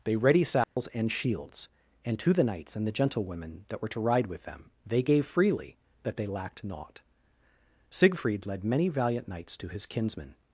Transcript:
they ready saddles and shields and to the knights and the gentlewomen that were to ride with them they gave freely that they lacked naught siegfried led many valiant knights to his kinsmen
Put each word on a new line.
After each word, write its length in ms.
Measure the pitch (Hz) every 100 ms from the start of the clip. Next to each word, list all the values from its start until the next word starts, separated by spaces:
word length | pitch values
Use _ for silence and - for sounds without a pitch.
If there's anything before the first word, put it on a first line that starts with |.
they 120 | -
ready 280 | 110 127 165
saddles 440 | 160 135 117 - -
and 240 | 117 113
shields 560 | - 131 92 71 - - _ _ _
and 140 | 120 110
to 140 | 170
the 100 | 185
knights 320 | 123 90 76
and 120 | 107 107
the 40 |
gentlewomen 720 | 107 139 120 92 87 82 82 101
that 120 | 113
were 60 | 110
to 100 | 117
ride 280 | 113 123 104
with 160 | 85
them 280 | - 73 - _
they 180 | 104 117
gave 220 | 127 147
freely 520 | 139 - 202 143 65 - _ _
that 120 | 113 -
they 100 | 104
lacked 380 | 98 92 -
naught 380 | 101 82 - - _ _ _ _ _ _ _ _ _
siegfried 560 | - 190 180 120 104 98
led 180 | 95
many 240 | 104 131 180
valiant 400 | 143 120 120 -
knights 300 | 87 85 -
to 100 | 87
his 180 | 85 -
kinsmen 500 | 120 110 - 69 - _